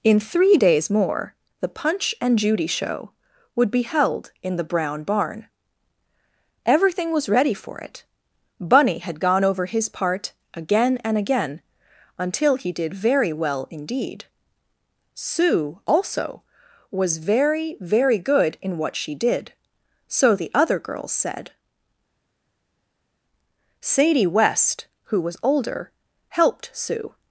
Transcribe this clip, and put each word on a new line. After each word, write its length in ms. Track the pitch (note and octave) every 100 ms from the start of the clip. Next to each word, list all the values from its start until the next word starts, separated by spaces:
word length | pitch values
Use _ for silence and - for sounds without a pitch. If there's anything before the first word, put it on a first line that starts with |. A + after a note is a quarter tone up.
In 160 | A3 G#3+
three 380 | - E4+ F#4+ E4+
days 320 | F#3 D#3 -
more 460 | G#3 F#3 - - _ _ _
the 60 | F3+
Punch 480 | - D4 G4 - -
and 200 | B3 A3+
Judy 260 | G#3+ A3
show 460 | E3 - - D#2+ - _ _ _ _
would 140 | - A3+
be 140 | B3
held 480 | A#3 D#4 G#3+ - - _
in 140 | F#3
the 80 | F3+
Brown 400 | D#3+ E3+ D3+ D3+
barn. 420 | D3+ G#3 D#3+ G#2+ - _ _ _ _ _ _ _ _ _ _ _
Everything 480 | - D4+ F#4+ F4 E4
was 160 | D#4+ -
ready 240 | A3 D4
for 240 | G3 - -
it, 260 | - - _ _ _ _ _ _
Bunny 380 | E3 B3+ C4 E3
had 240 | - D#3
gone 240 | F3+ F#3+
over 220 | G3 F#3+ F3+
his 240 | A3+ A3
part 420 | - F3+ F#3+ - _ _
again 460 | - D#3+ G#3 B3 B3+
and 140 | A3 G#3+
again 420 | G3+ B3+ C3+ D3 _ _ _ _ _ -
until 380 | F3+ - D4+ C4
he 160 | F3+
did 220 | E3+ E3
very 400 | F#3+ A3 C#4 G3+
well 340 | D#3 D#3 C#3 C3
indeed. 540 | D#3 D3+ C4 - - - _ _ _ _ _ _ _ _
Sue, 680 | - - - F4 G3+ D3 E3+ -
also, 580 | D4+ - - - - _ _ _ _ _
was 260 | F#3+ F#3 D#3+
very, 580 | D#3+ A#3 D4 D#4 D#4+ -
very 380 | F3 G#3+ C4+ G#3+
good 360 | F#3+ C#4+ E3 -
in 160 | F#3+ E3+
what 180 | D3+ -
she 180 | -
did, 380 | D3 A#3+ D#3+ G#2 _ _ _ _ _ _
so 260 | - B3+
the 160 | G3+ F3
other 260 | - D#4+ F#3+
girls 320 | - - -
said. 400 | - F3 - - _ _ _ _ _ _ _ _ _ _ _ _ _ _ _ _ _ _ _ _ _ _ _
Sadie 460 | - - D#4+ D4+ F3+
West, 600 | F#3+ G3 - - - - _ _
who 140 | G3+
was 160 | E3 E3
older, 480 | B3+ D4 A3 - - _ _ _ _
helped 400 | - E4 - -
Sue. 420 | - - D#3+ - _ _